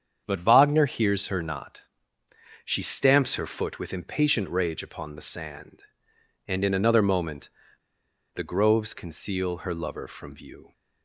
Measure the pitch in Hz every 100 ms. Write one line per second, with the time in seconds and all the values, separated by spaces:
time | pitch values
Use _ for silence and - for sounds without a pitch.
0 | _ _ - 95 92 123 147 151 139 -
1 | 104 101 - 95 80 73 - - _ _
2 | _ _ - _ - - - - - -
3 | 135 139 131 - 82 - 85 - 90 92
4 | 82 - 147 - 85 87 87 78 78 -
5 | 78 76 - - 80 73 80 - - _
6 | _ _ _ _ - 95 98 95 110 113
7 | 101 95 82 71 - _ _ _ _ _
8 | _ _ _ - - 90 107 110 107 -
9 | 85 76 - 92 92 87 90 82 78 71
10 | 67 - 76 73 71 67 69 _ _ _